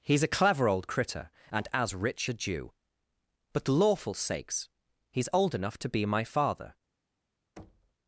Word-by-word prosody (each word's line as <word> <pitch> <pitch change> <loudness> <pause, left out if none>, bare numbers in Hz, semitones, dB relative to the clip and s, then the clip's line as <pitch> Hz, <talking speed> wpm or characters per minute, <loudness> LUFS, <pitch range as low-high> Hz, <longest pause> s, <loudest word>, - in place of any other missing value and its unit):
He's 145 +1 +4
a - - +5
clever 185 -9 +4
old 95 -2 +1
critter - - -3 0.2
and 110 -1 -2
as 115 -6 +1
rich 115 +7 -2
a 125 - -2
Jew 110 - -5 0.8
but - - -1
lawful 175 - +4
sakes! 95 - -3 0.4
he's 125 -1 -2
old 185 -1 +3
enough 100 +4 -4
to - - -5
be 110 -3 0
my 105 +2 +1
father. 145 +3 -1
125 Hz, 150 wpm, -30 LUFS, 105-150 Hz, 0.8 s, a